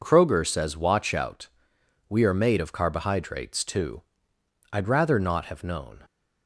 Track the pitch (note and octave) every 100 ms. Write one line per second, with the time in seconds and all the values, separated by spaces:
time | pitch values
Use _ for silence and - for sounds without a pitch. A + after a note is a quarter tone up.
0 | - D#3+ E3+ F#2 D#2 F2 D#2 D#2 E2+ G#2
1 | - E2 B1 - - _ _ _ _ _
2 | _ G#2+ A2 F#2 A#2 G2+ D#2 - F2 D#2
3 | G2+ G2 - C#2 B1 - - G2+ D#2 A1+
4 | _ _ _ _ _ _ _ G#2 G2 C3+
5 | D#3+ A#2+ F#2 E2+ - - F2 E2 B1+ G#1
6 | - _ _ _